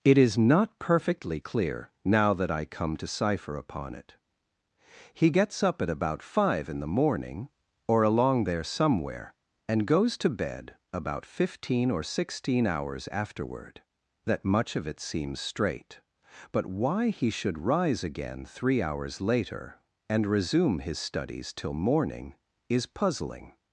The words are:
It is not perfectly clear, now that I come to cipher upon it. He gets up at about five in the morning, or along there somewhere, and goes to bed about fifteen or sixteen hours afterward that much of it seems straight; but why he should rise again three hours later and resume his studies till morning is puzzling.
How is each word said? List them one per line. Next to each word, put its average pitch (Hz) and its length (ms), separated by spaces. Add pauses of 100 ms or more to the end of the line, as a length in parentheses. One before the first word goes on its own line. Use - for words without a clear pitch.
It 139 140
is 123 180
not 139 440
perfectly 95 600
clear, 71 540 (140)
now 104 280
that 87 160
I 78 160
come 80 320
to 98 100
cipher 101 500
upon 69 380
it. - 200 (960)
He 160 160
gets 185 320
up 185 200
at 87 80
about 78 340
five 120 460
in 71 100
the 73 80
morning, 95 640 (360)
or 113 180
along 117 420
there 85 180
somewhere, 76 720 (320)
and 110 200
goes 196 320
to 190 100
bed 71 460 (180)
about 76 320
fifteen - 680
or 85 100
sixteen 123 640
hours 71 440
afterward 64 720 (420)
that 110 220
much 104 320
of 82 100
it 76 140
seems 69 400
straight; - 580 (540)
but 110 120
why 135 440
he 127 200
should 82 360
rise 143 360
again 67 440
three 127 360
hours 71 400
later 107 580 (300)
and 110 180
resume 104 520
his 73 180
studies 64 540
till - 220
morning 80 640 (340)
is 120 180
puzzling. 78 680 (200)